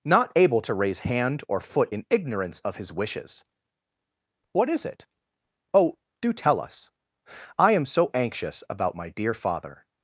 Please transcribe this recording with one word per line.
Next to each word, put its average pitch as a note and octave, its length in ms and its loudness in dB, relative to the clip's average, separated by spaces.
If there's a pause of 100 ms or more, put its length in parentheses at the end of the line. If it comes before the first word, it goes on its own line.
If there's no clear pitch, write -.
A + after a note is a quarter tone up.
Not G#3 320 4
able D#3 260 6
to - 120 -4
raise G2 260 0
hand B2 480 -2
or G2 140 -2
foot - 300 0
in G#2+ 180 -6
ignorance A2+ 520 -2
of - 160 -6
his F#2 160 -10
wishes!" - 500 -6 (1080)
"What A#3 160 2
is D#4+ 160 -4
it? - 200 -12 (680)
Oh, F#3 240 4 (240)
do A#3 100 0
tell C#3+ 300 0
us! - 280 -14 (680)
I G3+ 160 6
am D#3+ 120 2
so E3+ 280 2
anxious A#2 560 -4
about F#2+ 260 -2
my E2+ 140 -10
dear A2 240 -2
Father! D#2+ 520 -4 (180)